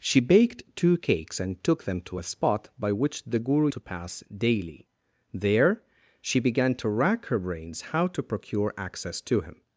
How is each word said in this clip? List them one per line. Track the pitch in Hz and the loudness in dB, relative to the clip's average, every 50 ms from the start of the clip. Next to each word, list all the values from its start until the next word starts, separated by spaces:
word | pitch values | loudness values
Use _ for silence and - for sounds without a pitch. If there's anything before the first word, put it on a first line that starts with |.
| - | -4
She | - - 135 | 4 2 2
baked | 123 127 175 214 240 233 - - - _ _ | 6 8 6 6 6 4 0 -10 -20 _ _
two | - - 175 175 | 2 4 4 4
cakes | 165 - - 101 80 80 - - - | 4 2 0 0 0 0 -8 -6 -6
and | 92 95 92 - - | -4 -4 -4 -2 0
took | - 165 160 - | 0 0 0 0
them | 101 92 90 | -4 -4 -4
to | - - 92 | -6 -6 -8
a | 78 85 | -8 -8
spot | - - _ - 139 104 107 - - _ - | -8 -6 _ 0 0 0 0 -4 -12 _ -4
by | 110 104 104 | -2 -2 0
which | 104 135 147 - - _ | 0 -2 -2 -4 -8 _
the | 117 117 | -4 -4
Guru | 113 117 127 143 151 151 147 | -2 0 0 0 2 2 0
to | - - | -2 -6
pass | _ - 95 87 87 87 - - - _ 104 | _ -10 -10 -8 -8 -10 -12 -16 -16 _ -6
daily. | 95 110 120 117 104 87 82 73 - - _ _ _ _ _ _ _ _ _ | -2 0 2 2 0 -2 -8 -12 -16 -20 _ _ _ _ _ _ _ _ _
There | - 92 98 101 104 110 135 175 220 233 _ _ _ _ _ _ _ _ | -8 -2 2 2 4 4 4 4 2 -2 _ _ _ _ _ _ _ _
she | - - - 127 | -10 -2 -2 0
began | 117 127 117 127 127 131 123 | 0 2 2 2 2 2 0
to | - - 110 | 0 -2 -2
rack | 104 110 135 180 226 226 - | 0 2 2 2 0 -2 -2
her | - 123 104 | -4 -2 -2
brains | 90 90 87 80 80 82 82 - - - | -2 -4 -6 -6 -8 -12 -12 -12 -10 -4
how | - 160 175 180 | -2 0 0 0
to | 180 - - | -2 -6 -6
procure | - 107 101 - - - 104 104 - - | -4 -6 -6 -6 -4 -2 -2 -2 -2 -2
access | - 95 90 - - - 90 - - | -6 -8 -8 -8 -10 -10 -8 -10 -10
to | _ - 123 104 | _ 0 0 0
him. | 80 85 73 _ _ _ _ | 0 -4 -16 _ _ _ _